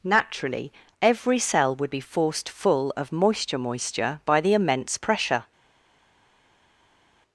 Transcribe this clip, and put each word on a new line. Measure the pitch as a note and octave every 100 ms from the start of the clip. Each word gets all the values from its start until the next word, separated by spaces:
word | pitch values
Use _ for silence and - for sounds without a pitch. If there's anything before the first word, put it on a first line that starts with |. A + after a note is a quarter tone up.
Naturally, | F#3 G3+ - - C#3 A#2+ B2+ - _ _
every | G#3+ A#3 B3 B3+
cell | - E3 C3+
would | C3+ C#3+
be | C3+
forced | - - D#3 - -
full | - G3+ C#3 C3+ -
of | C#3+
moisture | D#3+ G3+ G#3 - C3+
moisture | B2 A#2+ - - A#2 D3+ -
by | D3+
the | E3+
immense | G#3 F3 C3 B2+
pressure. | - - G#3+ - A#2+ - _ _ _ _ _ _ _ _ _ _ _ _ _ _ _ _ _ _